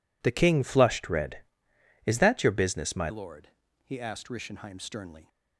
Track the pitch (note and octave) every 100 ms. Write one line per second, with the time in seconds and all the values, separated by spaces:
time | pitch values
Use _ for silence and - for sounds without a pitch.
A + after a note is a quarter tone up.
0 | _ _ B2 - F3 D#3 B2 C3+ A#2+ -
1 | - E2 C2+ - _ _ _ _ _ _
2 | - A2+ F#3+ B3+ C3 G2+ F#2 - D2+ F2+
3 | E2 G#2+ F#2 D2+ _ _ _ _ _ C3
4 | A#2 G2+ - A2+ - G#2 G#2 F#2 - A2+
5 | F#2 D#2+ D#2+ _ _